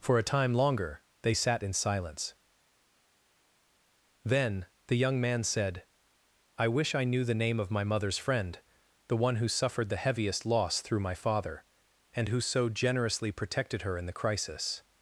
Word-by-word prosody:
For 130 -2 +4
a 115 - +3
time 130 +1 +2
longer 130 +1 +1 0.2
they 115 -1 +4
sat 120 -1 +2
in 100 -2 -4
silence. 95 -5 -1 1.9
Then 110 -7 +1 0.2
the 125 - +3
young 130 0 +3
man 120 -2 +1
said, 95 -2 0 0.7
"I 115 - +3
wish 145 +7 +2
I 135 -4 +1
knew 125 +1 +2
the 120 -2 0
name 115 -1 +2
of 100 - -4
my 105 -1 0
mother's 105 -2 0
friend 115 -11 -1 0.5
the 120 - +1
one 120 +1 +2
who 115 +1 0
suffered 120 -2 0
the 100 -2 -3
heaviest 110 -8 0
loss 115 -1 +2
through 110 -3 -1
my 90 -1 -2
father, 105 +4 -2 0.5
and 120 -2 0
who 125 +2 +1
so 120 0 +2
generously 115 -1 +1
protected 90 - -3
her 95 -3 -3
in 90 0 -7
the 90 - -9
crisis. 105 -5 -2
115 Hz, 170 wpm, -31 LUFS, 100-125 Hz, 1.9 s, For